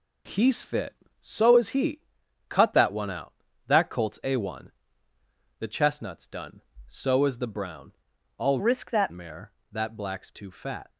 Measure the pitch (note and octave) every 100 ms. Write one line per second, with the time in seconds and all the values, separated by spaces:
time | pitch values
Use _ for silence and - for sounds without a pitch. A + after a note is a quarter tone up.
0 | _ _ - - B3+ B3 - A2+ E2+ _
1 | _ _ - - A3+ A#3+ - C4+ F3+ -
2 | _ _ _ _ _ - A3 C#3 A2+ G#2
3 | G2+ F2 - _ _ _ - D3 E3+ -
4 | A2 - C3+ C3 F#2+ C2+ - _ _ _
5 | _ _ _ _ _ _ A2+ - C#3+ -
6 | G#2+ E2+ - F#2 D2+ G2 _ - - -
7 | C3+ C3 C#3+ A#2+ B2+ G2+ F#2 D#2 C#2 _
8 | _ _ _ _ B2 C3+ G#3 B3+ - A3
9 | G3 F2 F2 D#2 G#2+ _ _ G#2+ A2 A2
10 | G2 F#2+ - - G2 - C#3 G#2+ -